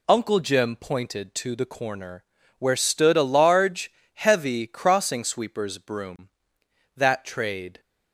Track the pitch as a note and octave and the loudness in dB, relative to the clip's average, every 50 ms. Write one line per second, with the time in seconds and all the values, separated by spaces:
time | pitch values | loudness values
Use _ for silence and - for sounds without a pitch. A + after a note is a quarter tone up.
0 | _ - G3+ A#3 A#3 - G#3+ G3 C#3+ C3+ C#3 C3 A#2+ A#2 A#2 _ - - D3+ B2+ | _ 4 2 2 4 0 -2 -2 0 2 2 2 2 0 -4 _ -6 -6 -4 -4
1 | B2 - - G#2 G2+ F#2+ _ - - B2 A#2+ A2+ B2+ _ - - A#2+ A2 G#2 G2 | -4 -6 -10 -12 -12 -10 _ -10 -8 -8 -6 -6 -6 _ -8 -12 -10 -10 -8 -10
2 | F#2+ F2+ F2+ F2+ _ _ _ _ _ _ _ _ B2+ C3 B2+ - - - - - | -12 -14 -16 -18 _ _ _ _ _ _ _ _ 0 0 0 0 0 -4 0 4
3 | D#3 D#3+ E3+ E3 C#3+ C3 C#3 C#3+ D#3 E3+ F3 F#3 G3 G3 F3+ - - - _ _ | 4 4 4 4 2 4 4 6 6 6 6 4 2 0 -4 -8 -12 -14 _ _
4 | _ _ _ - - A3 G#3+ F3+ D3 C3+ A#2+ A#2 A2+ - - - - F3+ F#3 G3 | _ _ _ 0 2 2 2 2 0 -4 -4 -4 -6 -8 -12 0 2 2 2 4
5 | F#3+ - C#3 A#2+ A2 - - B2 A2+ G#2 _ A2+ G#2 G2+ F#2 F#2+ _ - G#2+ G#2 | 0 -4 -6 -6 -6 -8 -6 -6 -8 -8 _ -6 -6 -6 -8 -12 _ -10 -8 -8
6 | G2 F#2+ F2+ F2+ F#2+ _ _ _ _ _ _ _ _ _ _ _ _ _ _ B2+ | -8 -10 -12 -16 -20 _ _ _ _ _ _ _ _ _ _ _ _ _ _ 0
7 | C3+ C3 C3 - _ - - C3 A2+ G#2 G2 F#2 F#2 F2+ F2+ - _ _ _ _ | 2 2 2 0 _ -12 -8 -6 -4 -4 -4 -6 -10 -12 _ -20 _ _ _ _
8 | _ _ | _ _